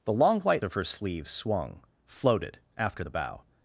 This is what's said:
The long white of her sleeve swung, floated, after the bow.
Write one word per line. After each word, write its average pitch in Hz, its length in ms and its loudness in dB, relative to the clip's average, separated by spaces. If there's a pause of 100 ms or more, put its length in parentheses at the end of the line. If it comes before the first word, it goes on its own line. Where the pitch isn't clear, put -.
The 110 100 0
long 180 280 4
white 175 240 2
of 98 120 -4
her 98 100 0
sleeve 85 440 -6
swung, 78 540 -4 (240)
floated, - 540 0 (180)
after 107 260 -4
the 80 80 -6
bow. 65 360 -6 (180)